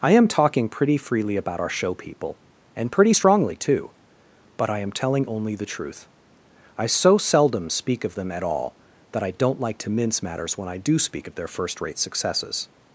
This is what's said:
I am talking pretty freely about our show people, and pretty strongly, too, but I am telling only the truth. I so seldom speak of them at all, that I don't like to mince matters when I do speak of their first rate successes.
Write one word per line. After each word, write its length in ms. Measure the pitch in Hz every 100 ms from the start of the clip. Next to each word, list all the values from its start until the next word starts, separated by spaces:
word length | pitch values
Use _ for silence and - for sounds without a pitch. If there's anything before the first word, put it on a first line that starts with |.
I 80 | 135
am 160 | 226 233
talking 400 | - 151 135 113
pretty 300 | - 143 147
freely 380 | - 117 104 101
about 220 | 92 85
our 100 | 87
show 240 | - 95
people, 460 | - - - 78 - _ _ _
and 160 | - 120
pretty 220 | - 208
strongly, 460 | 214 190 202 113 -
too, 340 | - 131 - _ _ _ _ _ _ -
but 140 | 110
I 80 | 104
am 140 | 101
telling 340 | - 131 139
only 320 | 131 110 107 104
the 80 |
truth. 420 | 104 - 73 - - _ _ _ _ _ - -
I 100 | 113
so 300 | - 180 202
seldom 540 | - 151 147 113 82
speak 340 | - - 120
of 100 | 104
them 160 | - 92
at 140 | 87
all, 320 | 87 73 64 _ _ _ _
that 120 | 113
I 60 | 98
don't 300 | - 127 135
like 180 | 117 104
to 120 | -
mince 320 | 110 117 -
matters 360 | 92 82 82 -
when 100 | 92
I 80 | 92
do 220 | 117 156
speak 280 | - 76 85
of 100 | 90
their 120 | 85
first 320 | - 90 -
rate 180 | 80 73
successes. 680 | 95 - 98 85 - - - _ _